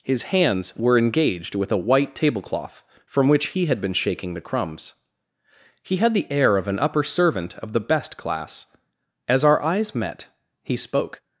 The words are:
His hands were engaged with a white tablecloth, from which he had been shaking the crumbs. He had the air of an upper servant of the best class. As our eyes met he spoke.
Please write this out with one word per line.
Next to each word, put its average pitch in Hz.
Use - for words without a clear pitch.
His 131
hands 123
were 123
engaged 117
with 98
a 107
white 131
tablecloth, 98
from 135
which 147
he 180
had 127
been 95
shaking 90
the 85
crumbs. 87
He 190
had 226
the 208
air 135
of 92
an 98
upper 151
servant 117
of 110
the 117
best -
class. -
As 131
our 151
eyes 190
met 107
he 127
spoke. -